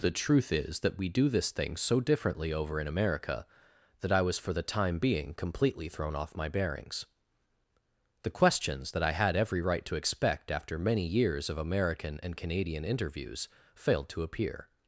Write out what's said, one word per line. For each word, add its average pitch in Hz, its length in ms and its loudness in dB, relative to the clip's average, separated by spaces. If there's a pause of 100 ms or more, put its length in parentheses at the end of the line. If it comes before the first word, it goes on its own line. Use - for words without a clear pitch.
The 90 80 2
truth 135 420 2
is 78 280 -2
that - 180 0
we 95 120 -2
do 127 200 4
this 107 220 2
thing - 260 -2
so - 220 2
differently 92 520 0
over 78 280 -2
in 76 80 -2
America 76 580 0 (540)
that 92 120 -2
I 95 120 6
was 90 160 0
for - 120 -4
the 85 120 -2
time 92 340 0
being 82 380 0
completely 87 540 -2
thrown 78 260 -4
off 73 180 -4
my 78 160 -2
bearings. - 560 -4 (1200)
The - 120 -2
questions 76 580 4
that 82 120 0
I 78 80 4
had 90 240 2
every 95 260 2
right 87 260 0
to 82 100 -2
expect - 560 -2
after 78 260 -4
many 98 260 2
years 82 440 0
of 80 100 -4
American 80 640 -2
and 87 140 -6
Canadian 82 480 -2
interviews 80 640 -4 (260)
failed 85 360 2
to 82 120 -4
appear. - 460 -4 (180)